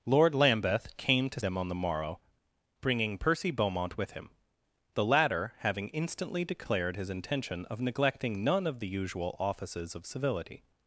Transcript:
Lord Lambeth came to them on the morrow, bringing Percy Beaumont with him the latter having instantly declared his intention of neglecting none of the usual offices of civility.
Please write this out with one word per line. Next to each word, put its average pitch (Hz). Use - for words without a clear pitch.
Lord 147
Lambeth 117
came 131
to -
them 92
on 92
the 90
morrow, 82
bringing 113
Percy 165
Beaumont 95
with 101
him -
the 107
latter 117
having 101
instantly 170
declared 92
his 98
intention 92
of 113
neglecting 127
none 175
of 131
the 107
usual 90
offices 90
of 85
civility. 110